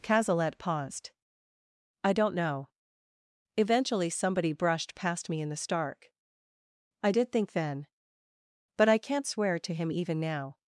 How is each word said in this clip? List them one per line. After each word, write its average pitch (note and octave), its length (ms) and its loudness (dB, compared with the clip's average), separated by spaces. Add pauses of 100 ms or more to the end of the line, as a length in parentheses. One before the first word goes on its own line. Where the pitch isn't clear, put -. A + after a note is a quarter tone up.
Cazalet F#3+ 560 2
paused. - 540 -6 (920)
"I G3 100 4
don't G#3+ 220 2
know. D3 340 -2 (880)
Eventually G#3+ 520 2
somebody F3+ 440 0
brushed E3 420 0
past F3 340 -4
me D#3+ 120 -2
in D3+ 80 -4
the D3+ 60 -6
stark. - 560 -4 (920)
I G3+ 80 4
did A#3 240 2
think G#3+ 200 0
then D3 340 -4 (920)
but G#3+ 100 6
I A3 80 6
can't C#4 300 -2
swear F#3+ 320 0
to E3+ 160 -6
him E3 160 -2
even E3 300 -2
now!" D3 380 -6 (180)